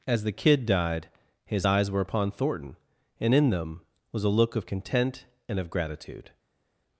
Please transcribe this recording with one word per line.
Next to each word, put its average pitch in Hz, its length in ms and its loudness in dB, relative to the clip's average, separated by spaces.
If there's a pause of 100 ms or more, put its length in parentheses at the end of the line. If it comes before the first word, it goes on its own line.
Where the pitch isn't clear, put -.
As 113 160 0
the 107 80 0
Kid 139 340 4
died 85 440 0 (360)
his 101 220 0
eyes 101 260 4
were 98 120 0
upon 101 280 -2
Thornton, 92 460 -6 (420)
and 113 140 2
in 143 160 6
them 85 320 -2 (320)
was 104 100 -2
a 104 60 2
look 113 260 2
of 101 120 -4
content 123 640 -4 (220)
and 98 120 -2
of 87 100 -8
gratitude! 76 640 -8 (680)